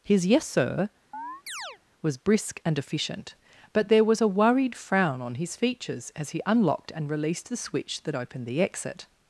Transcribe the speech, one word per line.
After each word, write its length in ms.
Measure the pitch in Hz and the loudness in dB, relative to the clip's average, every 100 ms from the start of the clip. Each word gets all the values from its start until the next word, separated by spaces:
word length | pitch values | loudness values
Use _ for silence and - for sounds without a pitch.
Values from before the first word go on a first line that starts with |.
His 220 | - 202 | 4 4
"Yes, 220 | 180 262 - | 6 4 4
sir!" 420 | 170 123 - 202 _ _ 855 960 1077 1077 1017 740 440 _ _ | 0 0 0 -4 _ _ -12 -10 -12 -12 -12 -12 -14 _ _
was 140 | 160 131 | -4 -2
brisk 440 | - 214 - - | 2 2 0 -6
and 140 | 170 143 | -4 -4
efficient, 560 | - 156 - - - - _ - - | -4 -6 -6 -8 -14 -20 _ -20 -2
but 160 | 214 202 | -2 4
there 160 | 220 | 6
was 180 | 220 220 | 6 4
a 60 | 220 | 4
worried 480 | 190 220 254 262 - | 4 4 4 0 -4
frown 460 | - 190 175 127 | 0 2 2 0
on 140 | 123 123 | -6 -6
his 200 | 170 | -6
features 580 | - 247 247 - 123 - | 0 -2 -2 -8 -8 -10
as 160 | - 151 | -10 -8
he 120 | 165 | -4
unlocked 460 | - 233 175 - - | 0 4 4 2 -4
and 180 | 160 147 | -8 -4
released 400 | 151 151 175 - | -2 -2 -4 -6
the 80 | 240 | -10
switch 460 | - 139 - - | -4 -6 -4 -8
that 140 | - | -6
opened 300 | 135 123 131 | -6 -6 -8
the 160 | 120 135 | -4 0
exit. 460 | 190 - - - - _ | 0 -2 -10 -12 -18 _